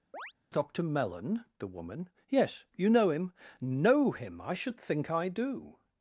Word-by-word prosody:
"Doctor 145 +4 -1
Mellon?" 170 - -2
the 100 - -7
woman. 90 - -10 0.2
"Yes. 265 -4 +2
You 190 +3 +2
know 225 -4 +7
him?" 180 +4 -2 0.3
"Know 195 - +5
him! 85 -2 -11
I 165 - -4
should 250 +5 -5
think 150 0 -3
I 165 +2 +1
do! 240 +8 -5
175 Hz, 150 wpm, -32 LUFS, 145-225 Hz, 0.3 s, know